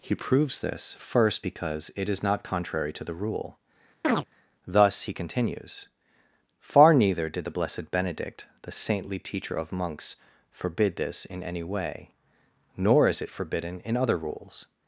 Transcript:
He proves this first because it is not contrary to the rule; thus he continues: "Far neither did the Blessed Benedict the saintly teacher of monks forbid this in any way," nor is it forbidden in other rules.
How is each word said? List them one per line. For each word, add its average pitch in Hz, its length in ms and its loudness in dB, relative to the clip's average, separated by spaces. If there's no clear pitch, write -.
He - 140 -2
proves 135 440 0
this - 400 -6
first 110 440 2
because 78 540 -4
it 98 120 -2
is 98 160 -2
not 101 180 0
contrary 80 520 -4
to - 100 -10
the 80 100 -6
rule; 95 460 -6
thus 101 420 4
he 98 60 -8
continues: - 760 -6
"Far 156 340 8
neither 92 360 4
did 82 160 -6
the 82 80 -6
Blessed 82 400 -4
Benedict 82 560 -4
the 87 100 -10
saintly 98 480 -2
teacher - 340 -6
of 80 180 -4
monks 87 440 -4
forbid 90 460 0
this 78 280 -4
in 90 200 -8
any 87 180 -4
way," 87 520 -6
nor 110 320 6
is 87 140 0
it 87 80 -8
forbidden 85 520 -4
in 113 140 -2
other 120 220 2
rules. - 480 -8